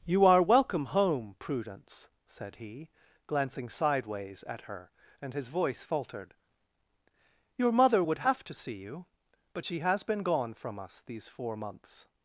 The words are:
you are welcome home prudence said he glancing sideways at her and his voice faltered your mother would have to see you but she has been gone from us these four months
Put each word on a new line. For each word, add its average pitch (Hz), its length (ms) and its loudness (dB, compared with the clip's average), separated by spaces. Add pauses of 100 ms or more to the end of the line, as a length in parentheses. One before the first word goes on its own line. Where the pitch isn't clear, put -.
you 190 220 4
are 185 160 8
welcome 185 440 4
home 131 520 0
prudence 110 680 -8 (180)
said 101 300 -12
he 120 340 -14 (380)
glancing 135 420 -2
sideways 107 760 -2
at 120 140 -8
her 90 280 -12 (320)
and 135 140 -10
his 139 120 -6
voice 147 360 -2
faltered 120 520 -6 (1200)
your 247 120 4
mother 233 320 6
would 156 180 0
have 254 260 0
to 151 100 -10
see 110 220 -8
you 113 300 -12 (460)
but 170 140 -8
she 170 140 -4
has 180 240 2
been 208 200 -2
gone 151 300 0
from 107 260 -8
us 98 280 -14
these 113 220 -10
four 117 280 -6
months - 500 -12 (180)